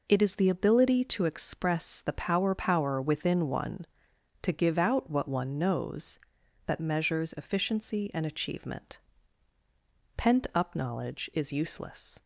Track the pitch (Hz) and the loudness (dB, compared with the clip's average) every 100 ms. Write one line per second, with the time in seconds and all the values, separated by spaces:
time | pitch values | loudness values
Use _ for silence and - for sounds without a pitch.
0 | - 196 202 - 190 185 202 233 254 254 | 4 4 4 4 2 4 4 6 6 4
1 | 254 - 165 - - - 185 170 - - | 0 0 0 0 -6 -2 0 0 -2 -2
2 | - - - 175 196 190 - 170 139 135 | -4 -4 0 2 2 0 2 2 2 0
3 | 139 151 175 180 151 131 - 110 165 _ | 0 2 2 2 2 -2 -4 -8 -12 _
4 | _ _ _ _ - 156 170 160 180 269 | _ _ _ _ -4 0 2 2 2 0
5 | - 147 135 131 127 143 180 156 113 - | 0 -4 -2 -4 -2 0 0 0 -2 -6
6 | - - _ _ _ _ - 151 160 156 | -6 -8 _ _ _ _ -4 -2 0 -2
7 | 156 160 165 - - 196 - 220 - 208 | 0 -2 -2 -6 -4 -2 0 -2 -2 -4
8 | 202 165 156 - - - 139 - _ - | -4 -4 -4 -4 -6 -6 -8 -10 _ -20
9 | _ _ _ _ _ _ _ _ _ _ | _ _ _ _ _ _ _ _ _ _
10 | _ - 233 254 - - 180 160 127 117 | _ 0 2 2 2 -2 0 -4 -4 -4
11 | 123 131 - 165 147 143 160 - 87 - | -6 -8 -6 -4 -2 -2 -4 -6 -10 -8
12 | - - | -10 -10